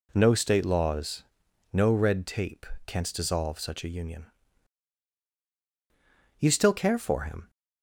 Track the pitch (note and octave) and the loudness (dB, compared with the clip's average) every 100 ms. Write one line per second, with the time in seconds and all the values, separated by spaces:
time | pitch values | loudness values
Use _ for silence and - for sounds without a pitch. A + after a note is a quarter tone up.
0 | _ G2+ A2+ A2+ - G2+ F#2 F2 D#2+ D2+ | _ 4 6 4 2 2 2 0 0 -2
1 | D2+ - _ _ _ _ _ F#2 A2 A2 | -6 -12 _ _ _ _ _ 2 2 4
2 | G#2 F#2+ F2+ - F#2 - - - - F2+ | 2 0 -4 -6 -6 -8 -10 -10 -6 -6
3 | E2+ - E2 F2 D#2 D#2 - E2 E2+ F2 | -4 -6 -2 -2 -2 -6 -10 -8 -8 -8
4 | E2 D#2+ D#2+ _ _ _ _ _ _ _ | -8 -10 -16 _ _ _ _ _ _ _
5 | _ _ _ _ _ _ _ _ _ _ | _ _ _ _ _ _ _ _ _ _
6 | _ _ _ _ D3+ - G#3 G3+ G3 A#3 | _ _ _ _ 0 4 4 4 0 0
7 | - C#2 D2 D#2+ - _ _ _ | -2 -2 -2 -10 -16 _ _ _